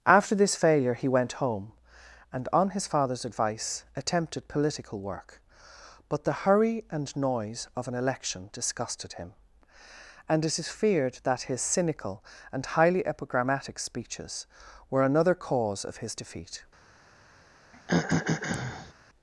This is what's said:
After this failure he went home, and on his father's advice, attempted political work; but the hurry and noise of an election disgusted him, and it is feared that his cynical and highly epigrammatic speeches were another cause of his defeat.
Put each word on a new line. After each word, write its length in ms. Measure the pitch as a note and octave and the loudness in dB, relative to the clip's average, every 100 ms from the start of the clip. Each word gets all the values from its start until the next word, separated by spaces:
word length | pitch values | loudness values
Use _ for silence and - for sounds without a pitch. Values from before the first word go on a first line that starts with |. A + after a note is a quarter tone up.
After 280 | - F#3 - | 10 8 8
this 220 | G3+ G3+ | 2 2
failure 400 | - E3 D3+ B2 | 4 6 6 4
he 120 | A#2+ C#3 | 0 2
went 260 | B2+ B2 | 2 2
home, 400 | - C3+ G#2+ G#2+ - _ - - - - | -2 -2 -2 -6 -16 _ -20 -20 -20 -10
and 160 | C3 B2 | -8 2
on 200 | D#3+ G3 | 2 2
his 160 | F#3+ - | -2 -2
father's 360 | D3+ C3+ B2 | 0 0 -2
advice, 640 | A#2+ - A2 A2 - - - | -6 -2 -2 -2 -6 -8 -10
attempted 520 | - - F3 D#3+ C3+ - | -8 -2 -2 -2 -8 -4
political 520 | D3 D3 - - G#2 | 0 0 -2 -10 -8
work; 440 | G2 F2+ - - _ - - - - - _ | -8 -8 -12 -20 _ -20 -20 -20 -20 -20 _
but 140 | D3 | -2
the 180 | - C#3+ | -2 0
hurry 440 | G3 G3+ A3+ A3+ - | 4 4 4 0 -6
and 260 | D#3 C#3 | -6 -4
noise 520 | C#3+ C3+ B2 G#2+ A#2 - | -2 0 0 -4 -8 -8
of 120 | - B2+ | -8 -4
an 60 | |
election 560 | B2 C3 C3 - F#2 F#2+ | -2 -2 -2 -8 -8 -12
disgusted 640 | - - - A#2+ - F#2 | -6 -6 -4 -6 -6 -10
him, 220 | - F2 - _ _ _ - - - - - - | -12 -14 -16 _ _ _ -20 -20 -20 -20 -20 0
and 160 | D#3+ | 0
it 140 | D#3 - | 0 -4
is 120 | - | -6
feared 500 | - G#3+ F3+ B2+ - | 0 2 4 0 -2
that 220 | C#3 B2+ | -2 -2
his 180 | - C3 | -2 -4
cynical 640 | - - E3+ - G2+ G2 - - - | 0 0 0 -2 -6 -8 -14 -20 -10
and 140 | C3+ | -8
highly 400 | - - E3+ F#3 | -2 4 4 4
epigrammatic 720 | - D3 C#3 B2+ B2+ C#3 - - | -2 -4 -2 0 0 -2 -4 -10
speeches 720 | - B2 A2 - D#2+ - - - - - - | -8 -8 -10 -12 -10 -12 -14 -20 -20 -20 -2
were 140 | C3 | 2
another 320 | C3+ D3+ E3+ | 4 4 4
cause 500 | F3 - C3 G#2+ G2 | 2 0 0 0 -4
of 120 | - - | -8 -10
his 180 | A2 | -10
defeat. 500 | - - - E2 - - - - - - - - - - - - - - F3 - E3 - D#3+ - - B2+ - - - - _ | -10 -12 -14 -12 -16 -18 -20 -20 -20 -20 -20 -20 -20 -20 -20 -20 -20 0 2 4 0 2 -2 -2 -4 -6 -10 -16 -20 -20 _